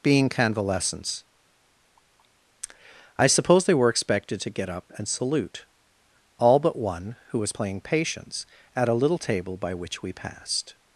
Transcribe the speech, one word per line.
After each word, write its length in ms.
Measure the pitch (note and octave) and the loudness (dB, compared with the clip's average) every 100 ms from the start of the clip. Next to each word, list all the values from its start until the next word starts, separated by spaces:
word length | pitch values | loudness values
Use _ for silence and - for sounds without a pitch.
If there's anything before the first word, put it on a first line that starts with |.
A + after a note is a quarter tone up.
Being 260 | C#3+ C#3 C3 | 4 4 4
convalescents 920 | - A2+ A2 G2 F#2 - - - - _ _ _ _ _ _ _ _ _ _ _ _ _ _ - - - - - - | 2 2 2 -2 -2 -4 -6 -10 -12 _ _ _ _ _ _ _ _ _ _ _ _ _ _ -18 -18 -20 -20 -18 2
I 60 | C3 | 4
suppose 380 | - - F3+ | 4 6 4
they 100 | F#3 | 6
were 140 | D#3 A#2+ | 4 4
expected 520 | - - G#2 - G#2+ | 2 0 -2 -2 -8
to 80 | - | -6
get 180 | G2 F#2 | -6 -6
up 240 | F2+ _ - | -8 _ -10
and 100 | G#2 | -6
salute. 600 | - B2+ D3+ F2 - - _ _ _ _ _ _ _ | -4 -2 -2 -4 -10 -20 _ _ _ _ _ _ _
All 180 | A#2+ C#3 | 6 6
but 180 | D#3+ | 4
one, 420 | - G#2+ E2+ G2 B2 - | -2 -6 -6 -10 -14 -6
who 120 | A#2 | -4
was 140 | G#2 | -4
playing 320 | - G2+ F#2+ | -4 -6 -6
Patience 640 | - D#3+ D#3+ - - - - - _ | -2 -2 -2 -8 -12 -14 -14 -20 _
at 140 | - A#2+ | -2 0
a 40 | |
little 240 | A#2 C#3+ E3+ | 2 2 0
table 400 | - G2 F#2 F#2 | -2 -4 -4 -8
by 160 | F2 | -6
which 300 | F2+ F2 - | -6 -10 -10
we 100 | F#2 | -10
passed. 640 | - - - - - - - _ | -10 -14 -14 -8 -8 -8 -20 _